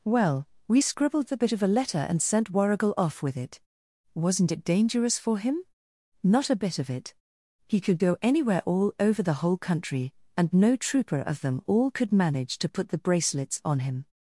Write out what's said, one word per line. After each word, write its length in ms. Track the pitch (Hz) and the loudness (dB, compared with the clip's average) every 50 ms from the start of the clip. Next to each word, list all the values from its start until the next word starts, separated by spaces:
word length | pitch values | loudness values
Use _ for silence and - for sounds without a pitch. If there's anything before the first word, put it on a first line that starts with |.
| _ | _
Well, 440 | 214 226 247 214 165 139 135 143 _ - - _ | 0 2 2 2 2 2 0 -4 _ -18 -20 _
we 140 | - 220 269 | 2 2 2
scribbled 480 | 277 - - - 285 294 - 302 262 | 2 2 -2 0 -2 0 2 0 -2
the 100 | - 277 | -2 -2
bit 140 | 226 240 220 | -2 0 -2
of 100 | 233 190 | 0 0
a 60 | 208 | 0
letter 380 | 190 202 214 269 - - 160 - - | 2 2 0 0 -2 -2 -4 -2 0
and 140 | 175 160 - | -2 -2 0
sent 280 | - - 214 220 - | 0 0 0 0 0
Warrigal 440 | 175 202 202 202 208 196 220 208 - | 0 0 2 2 0 0 0 0 0
off 240 | - 185 160 - - | 0 -2 -2 -2 -4
with 140 | - 139 131 | -6 -6 -4
it. 240 | 131 123 - - - _ _ _ _ _ _ _ _ _ _ _ | -6 -10 -10 -14 -20 _ _ _ _ _ _ _ _ _ _ _
Wasn't 380 | 160 160 180 190 - 185 160 | -2 -2 0 2 2 0 0
it 140 | 165 156 - | 0 -4 -2
dangerous 540 | - 170 196 220 226 - 240 233 240 - - | 0 2 2 2 0 0 0 0 0 -2 -2
for 200 | - 233 220 202 | -2 -2 -2 -2
him? 260 | 208 254 285 349 370 _ _ _ _ _ _ _ _ _ _ _ | -2 -2 -4 -4 -6 _ _ _ _ _ _ _ _ _ _ _
Not 280 | - 185 208 269 277 - | 2 4 4 4 2 0
a 60 | 262 | -2
bit 220 | 185 214 190 - - | -2 -2 -4 -4 -4
of 120 | 135 - | -6 -4
it. 240 | 127 127 - - _ _ _ _ _ _ _ _ _ _ _ | -6 -8 -8 -14 _ _ _ _ _ _ _ _ _ _ _
He 140 | _ - 196 | _ -2 0
could 180 | - - 185 | 2 0 2
go 200 | 160 196 180 175 - | 2 2 0 0 2
anywhere 420 | - 233 277 330 294 226 190 165 - | 0 2 2 2 2 2 0 0 0
all 260 | - 180 185 202 202 - - | 0 0 0 0 -2 0 0
over 240 | 202 214 214 - | 0 0 0 0
the 120 | 190 170 151 | 0 -2 0
whole 220 | 139 170 175 185 | 0 0 0 0
country, 560 | 180 - - 175 160 - - 139 131 127 135 _ - - _ _ | 0 0 -2 -2 -2 -2 -4 -4 -4 -4 -6 _ -16 -20 _ _
and 160 | - 175 160 | 0 0 4
no 240 | - 180 202 226 262 | 4 4 4 4 2
trooper 440 | 247 - - - 269 240 - 160 139 | 0 -2 -2 0 0 0 0 -2 -2
of 220 | - - 156 - | -2 -4 -6 -4
them 200 | - 135 127 - _ - | -2 -4 -4 -2 _ 0
all 240 | 196 226 254 269 | 0 2 2 0
could 200 | _ - 254 202 | _ -2 0 2
manage 460 | 214 196 185 160 139 131 127 - - - | 2 2 2 2 0 -2 -4 -6 -6 -6
to 100 | - 180 | -6 -4
put 200 | - - 180 - | -4 -4 -4 -4
the 100 | - 160 | -4 -4
bracelets 600 | _ 185 180 175 156 - - 139 135 - - - - | _ 0 0 2 0 -2 -2 -4 -6 -6 -8 -6 -2
on 160 | - 147 135 | -2 -2 0
him. 260 | 127 135 127 131 143 _ _ _ | -2 -4 -6 -6 -10 _ _ _